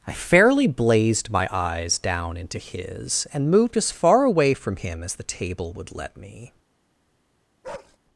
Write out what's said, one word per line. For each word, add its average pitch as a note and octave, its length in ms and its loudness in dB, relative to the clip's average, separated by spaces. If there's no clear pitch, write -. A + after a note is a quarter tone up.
I - 60 -10
fairly B3+ 520 4
blazed A2+ 640 2
my F#2+ 220 0
eyes E2+ 480 -4
down E2+ 360 -4
into F2 220 -10
his, - 760 -8
and C#3+ 180 0
moved A3+ 260 4
as - 140 -2
far G#3 320 4
away D#3 320 4
from G2 220 -6
him E2 260 -10
as F2+ 120 -8
the - 80 -14
table F2+ 500 -8
would F#2+ 200 -14
let D2 240 -12
me. G#2 360 -20